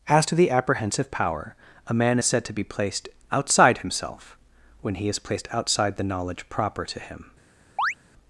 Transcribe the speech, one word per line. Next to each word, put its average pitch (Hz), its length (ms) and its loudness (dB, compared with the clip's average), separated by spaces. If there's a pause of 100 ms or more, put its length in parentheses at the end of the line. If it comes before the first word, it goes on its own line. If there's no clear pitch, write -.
As 151 180 6
to - 100 -2
the 175 160 6
apprehensive 127 600 0
power, 80 440 -4 (320)
a 123 60 -4
man 120 260 2
is 120 100 0
said 120 200 2
to 110 80 -10
be 104 100 -4
placed - 440 -4 (240)
outside 135 460 6
himself, - 600 -8 (440)
when 104 140 -4
he 104 120 -2
is 104 120 -2
placed - 320 -6
outside 104 460 0
the 98 60 -2
knowledge 90 460 -4
proper 101 360 -2
to - 160 -10
him. - 300 -16 (1000)